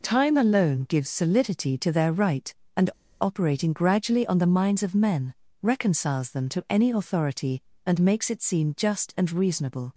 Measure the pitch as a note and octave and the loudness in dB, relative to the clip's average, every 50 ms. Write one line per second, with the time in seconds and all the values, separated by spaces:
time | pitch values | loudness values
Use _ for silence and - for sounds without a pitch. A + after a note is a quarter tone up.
0 | - - A3 B3+ C#4 D4+ D4+ D4 B3 G#3+ G#3 G3+ F3+ D#3 C3+ C3 C3 - E3 D3+ | -2 0 2 2 4 4 4 4 4 4 4 4 4 4 2 -2 -2 0 0 -2
1 | C#3 - - - F3+ E3 F3+ B3 C4+ - F3+ - - C#3 C3 B2+ - F3 D3+ E3 | 0 -2 -4 -2 0 2 2 2 2 0 -4 -4 -2 -4 -2 0 -2 0 2 2
2 | D#3+ E3 D#3+ F#3 G#3 F#3+ C#3+ C3 - - - _ - - _ - F#3+ - - _ | 2 2 2 0 0 0 0 -2 -6 -10 -18 _ -20 -8 _ 0 0 0 0 _
3 | _ _ _ _ - G3 G3 - F3+ D#3 C#3+ C3+ - D#3+ D3+ - F3 F3+ G3 G#3+ | _ _ _ _ -4 -4 -2 -2 0 0 0 0 -2 -2 -2 0 2 2 2 2
4 | - - A#3 A#3+ A#3+ - F#3 F3+ F3 F3 F3+ F#3 F#3+ G3+ G3+ G3 G#3 F#3 F3+ G3+ | 0 0 -2 0 0 0 0 2 2 2 2 2 2 0 0 -2 -2 -2 0 0
5 | G#3+ G#3+ F3+ C#3 C3 C3 - _ - - _ _ - G#3+ B3+ - - G#3 E3 - | 0 2 0 -2 -4 -6 -10 _ -20 -20 _ _ -2 -2 -2 0 0 -2 0 0
6 | - D3+ C#3 C3 B2+ - - C3+ C3 C3 - F3+ - - - G#3 A#3 B3 A#3 G#3+ | -2 -2 -2 -2 -4 -6 -6 -6 -6 -4 -6 -8 -4 0 2 2 2 2 0 -2
7 | F#3 - - E3+ D#3 C#3+ C3+ - - C3 C3 C3 _ - - _ _ F3+ F3 E3+ | -4 -2 -2 -2 0 -2 -4 -4 -4 -4 -4 -6 _ -16 -20 _ _ -2 0 2
8 | F3 F#3+ G#3 A3 - - A3+ - - - F#3+ E3 D#3 D3+ D3 - - G#3 G#3 - | 4 2 2 0 -2 -6 -6 -6 -4 -2 -2 0 0 -2 -2 -2 -2 -2 -2 -4
9 | - - - - F#3 D#3+ E3 F3 F#3+ F#3+ D#3+ - D3 C3 - C3 B2 B2+ - | -8 -8 -2 -2 -2 -2 0 0 0 -2 -2 -2 -6 -6 -6 -6 -8 -8 -10